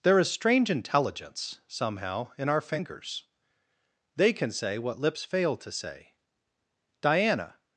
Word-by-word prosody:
There 190 +2 +8
is 175 -1 +3
strange 230 +5 +4
intelligence, 145 -6 -1
somehow, 100 +2 -4
in 140 +1 -3
our 150 +1 +4
fingers. 155 +3 -6 0.9
They 200 +8 +6
can 130 - -3
say 100 +1 -3
what 120 +1 -5
lips 155 +1 0
fail 185 -2 +1
to - - -14
say. - - -8 0.9
Diana - - +3
150 Hz, 130 wpm, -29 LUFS, 125-185 Hz, 0.9 s, There